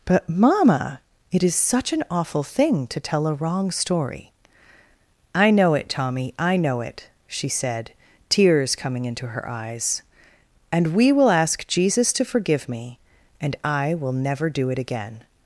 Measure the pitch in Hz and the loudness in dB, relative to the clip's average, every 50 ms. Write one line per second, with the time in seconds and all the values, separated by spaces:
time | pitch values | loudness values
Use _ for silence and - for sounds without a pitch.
0 | _ - 180 - - - 160 180 220 269 370 427 370 247 156 127 - 131 139 - | _ 2 2 2 2 -2 2 4 4 4 6 6 6 4 4 4 0 -6 -10 -14
1 | _ _ _ _ _ _ - 180 180 180 165 - - - - 247 - - 320 320 | _ _ _ _ _ _ 0 2 2 2 0 0 0 0 0 -2 -2 -2 -4 -4
2 | - _ 175 175 165 - - 151 139 - - - 277 330 254 151 127 - - 156 | -4 _ -2 -4 -4 -2 -4 -4 -4 -2 0 0 2 2 2 0 -2 -4 -8 -10
3 | - - - 151 151 156 151 139 160 160 175 190 196 190 - - - - 180 170 | -6 -4 -2 -2 0 -2 -2 -2 -4 -4 -2 -2 -2 -4 -4 -4 -2 -2 -2 -2
4 | 143 - - - - _ _ _ _ _ _ _ _ _ - _ _ _ _ _ | -2 -4 -6 -12 -16 _ _ _ _ _ _ _ _ _ -20 _ _ _ _ _
5 | _ _ _ _ _ _ - 175 202 220 214 202 185 175 151 139 - - - - | _ _ _ _ _ _ 0 2 4 6 6 6 6 4 4 2 0 -4 -6 -4
6 | 131 127 127 131 127 - - - 165 180 190 180 165 143 127 120 117 - - - | -4 -4 -4 -4 -6 -6 -6 -4 -2 0 0 2 0 0 0 -2 -4 -8 -10 -14
7 | - _ _ _ _ _ - - - 135 - - - 127 117 113 117 - _ _ | -20 _ _ _ _ _ -10 -8 -6 -4 -4 -4 -4 -4 -6 -6 -8 -12 _ _
8 | _ _ _ _ _ _ - - 196 180 165 147 135 123 - - - 139 127 123 | _ _ _ _ _ _ 2 4 6 6 6 4 2 0 -4 -4 -4 -6 -4 -4
9 | 123 120 120 - 127 120 113 127 - - 120 117 110 113 117 117 - - - - | -4 -6 -6 -8 -10 -8 -8 -8 -8 -8 -8 -8 -8 -10 -8 -6 -4 -4 -4 -6
10 | _ _ _ _ _ _ _ _ _ _ _ _ _ _ - 170 175 160 160 208 | _ _ _ _ _ _ _ _ _ _ _ _ _ _ 0 2 2 2 4 4
11 | 247 269 285 277 277 240 180 160 165 160 - - - - - 175 180 196 - 240 | 4 4 6 6 4 4 4 4 2 0 -2 -6 -6 -4 0 0 2 2 2 2
12 | 240 - - - 262 - - 240 185 - 151 135 - - 120 117 117 123 123 _ | 0 0 0 -2 -4 0 -2 -2 0 2 0 0 -2 -8 -10 -8 -10 -14 -16 _
13 | _ _ _ _ _ _ _ _ 156 147 131 - - 147 147 143 139 151 170 165 | _ _ _ _ _ _ _ _ -4 -4 -4 -4 -4 -2 -2 0 0 -2 -2 -2
14 | 143 131 127 131 135 139 139 135 156 160 139 143 131 127 127 135 127 - 127 113 | -4 -4 -2 -2 -2 -2 -2 -2 -4 -4 -2 -2 -2 -2 -2 -4 -4 -6 -6 -8
15 | 104 110 113 113 - _ _ _ _ | -8 -10 -14 -18 -20 _ _ _ _